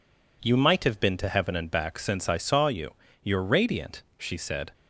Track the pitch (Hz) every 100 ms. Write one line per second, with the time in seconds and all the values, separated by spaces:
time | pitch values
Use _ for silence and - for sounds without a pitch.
0 | _ _ _ _ 117 123 143 185 139 107
1 | 101 92 98 101 90 87 82 85 80 -
2 | - 98 - 85 - 139 147 98 76 -
3 | _ _ 104 98 95 151 233 - - -
4 | _ _ - 87 - 71 73 -